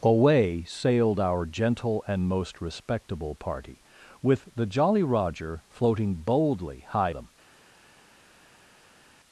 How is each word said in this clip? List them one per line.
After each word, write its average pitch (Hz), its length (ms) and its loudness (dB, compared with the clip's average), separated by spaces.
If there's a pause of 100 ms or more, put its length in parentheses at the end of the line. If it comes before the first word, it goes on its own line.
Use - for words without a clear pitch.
Away 113 600 4
sailed 117 560 0
our 90 260 0
gentle 110 600 -2
and 95 200 0
most 92 320 -2
respectable 82 760 -8
party, 65 480 -10 (400)
with 127 320 2
the 117 100 -2
Jolly 160 380 2
Roger 85 680 -2
floating 110 460 0
boldly 92 640 -2
high 95 340 -2
them. - 180 -12 (2000)